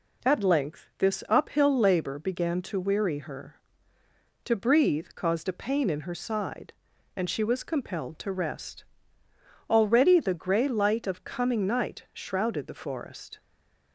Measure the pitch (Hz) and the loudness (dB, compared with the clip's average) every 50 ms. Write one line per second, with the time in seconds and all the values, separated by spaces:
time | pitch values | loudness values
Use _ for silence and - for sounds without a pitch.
0 | _ _ _ _ - 247 294 240 202 185 175 151 135 151 - - - _ _ _ | _ _ _ _ 0 0 2 2 4 4 4 4 2 -2 -8 -14 -20 _ _ _
1 | 185 190 190 - - - 214 262 - - - 294 285 285 277 254 220 196 185 165 | 0 0 0 -2 -2 2 2 2 2 2 0 2 4 4 4 4 4 4 4 4
2 | - 139 135 147 - 190 175 - 170 170 170 180 180 - - 190 180 196 196 208 | 0 -2 -8 -4 -6 -6 -2 -2 -2 0 0 -2 -4 -4 -6 -4 -2 0 0 0
3 | 214 180 147 147 - 151 139 135 143 147 _ _ _ _ _ _ _ _ _ _ | 0 0 -2 -4 -6 -10 -12 -12 -12 -16 _ _ _ _ _ _ _ _ _ _
4 | _ _ _ _ _ _ _ _ _ - 233 190 - 233 285 320 294 190 147 151 | _ _ _ _ _ _ _ _ _ -2 -2 0 2 4 4 4 4 4 2 0
5 | 175 - - - - 170 170 165 - 196 180 - - 226 277 285 285 196 151 151 | -4 -8 -12 -2 0 0 0 0 -2 -6 -6 -6 -4 -2 0 0 2 0 0 -2
6 | 139 180 175 - - - 220 214 196 143 - - - - _ _ _ _ _ _ | -4 -8 -8 -8 -6 -6 -4 -4 -4 -4 -6 -10 -16 -18 _ _ _ _ _ _
7 | _ _ _ - 180 180 - - 214 208 247 254 - - 339 285 - - 185 165 | _ _ _ -6 -4 -4 -2 -2 0 0 0 -2 -2 -4 -4 -4 -2 -2 -6 -4
8 | 135 131 160 _ - 202 190 185 175 147 127 - - - - - - _ _ _ | -4 -6 -10 _ -6 -6 -2 -2 -2 -2 -4 -6 -10 -16 -16 -18 -20 _ _ _
9 | _ _ _ _ _ _ _ _ _ - - _ _ - 226 226 220 202 220 240 | _ _ _ _ _ _ _ _ _ -20 -20 _ _ 2 4 4 4 6 4 6
10 | 285 359 359 339 - 190 180 160 - 180 190 214 262 285 247 214 202 208 214 233 | 8 8 6 6 4 2 -2 -2 0 0 2 2 2 0 0 0 2 2 0 0
11 | - 196 180 - _ - - - 247 254 247 220 196 190 226 254 202 - 180 - | -2 -6 -6 -6 _ -12 -4 -2 0 0 0 0 0 0 0 -2 -2 -4 -6 -12
12 | - _ _ - - - - 185 208 233 190 156 135 - 139 - - 147 135 123 | -20 _ _ -16 -10 -4 -2 -2 -2 0 -2 -4 -6 -6 -12 -10 -8 -6 -6 -6
13 | - - - - - - - - _ _ _ _ _ _ _ _ _ _ | -8 -12 -14 -16 -18 -18 -20 -20 _ _ _ _ _ _ _ _ _ _